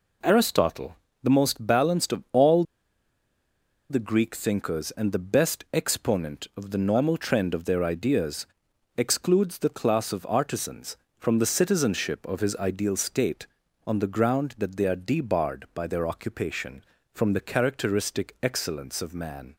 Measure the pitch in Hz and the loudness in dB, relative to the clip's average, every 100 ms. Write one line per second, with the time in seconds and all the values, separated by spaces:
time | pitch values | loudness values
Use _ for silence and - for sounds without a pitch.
0 | _ _ - 220 220 - 82 - - - | _ _ 4 4 4 2 2 0 -12 -14
1 | _ _ 127 139 139 - 110 120 151 175 | _ _ 4 4 4 0 2 4 4 0
2 | - 110 - 123 143 170 170 _ _ _ | -2 -4 0 6 6 6 2 _ _ _
3 | _ _ _ _ _ _ _ _ _ 135 | _ _ _ _ _ _ _ _ _ -4
4 | 101 107 113 - 113 101 - 80 78 - | 2 2 2 -2 -2 0 -2 -4 -6 -4
5 | 107 95 92 123 160 - - 160 - - | -2 -2 2 2 2 -2 -4 -4 -2 -2
6 | - 98 80 73 - - 101 98 98 110 | 0 0 -2 -10 -12 -12 -6 -2 2 2
7 | 151 160 - 120 92 85 85 92 85 85 | 2 -2 0 0 2 -2 0 0 0 -2
8 | 120 131 78 73 - _ _ _ _ - | 0 0 -2 -6 -14 _ _ _ _ -6
9 | 120 - - 180 196 - 151 - 123 110 | -2 -2 2 2 2 -2 -4 0 0 2
10 | - 98 87 117 151 110 - 58 62 - | 0 -6 -2 -2 0 -6 -6 -10 -14 -18
11 | _ _ - 113 113 - 180 190 131 90 | _ _ 0 2 2 2 2 2 2 0
12 | - 78 - 92 101 - 98 92 101 95 | -4 -6 -6 -2 -2 -2 -4 -2 -2 -2
13 | - - 113 - - _ _ _ - 107 | -2 0 -2 -2 -12 _ _ _ -4 -2
14 | 98 101 113 135 143 110 98 95 98 92 | -2 2 2 2 -4 -4 -6 0 -2 0
15 | 92 156 120 90 73 67 - - 85 87 | -2 -2 0 0 0 -4 -10 -8 -4 -2
16 | 82 - - - 85 - 69 67 _ _ | -2 -4 -8 -6 -6 -6 -10 -14 _ _
17 | _ - 110 98 - 127 127 - 110 101 | _ -2 0 0 0 0 0 0 -2 0
18 | - - 92 _ 87 - - 76 65 - | -2 -4 -6 _ -4 -4 -6 -8 -8 -8
19 | 85 85 82 71 65 | -8 -8 -8 -10 -12